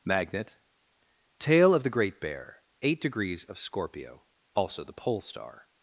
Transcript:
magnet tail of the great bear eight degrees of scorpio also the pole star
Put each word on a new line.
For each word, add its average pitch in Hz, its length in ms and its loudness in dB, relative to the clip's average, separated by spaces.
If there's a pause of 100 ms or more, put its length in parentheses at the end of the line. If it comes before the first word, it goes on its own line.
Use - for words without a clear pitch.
magnet 95 540 -2 (800)
tail 175 360 6
of 143 80 2
the 131 80 0
great 110 300 0
bear 71 420 -10 (180)
eight 151 200 0
degrees 104 440 -2
of 98 140 -14
scorpio 73 640 -8 (320)
also 85 300 -2
the - 80 -16
pole 113 260 -4
star - 500 -14 (140)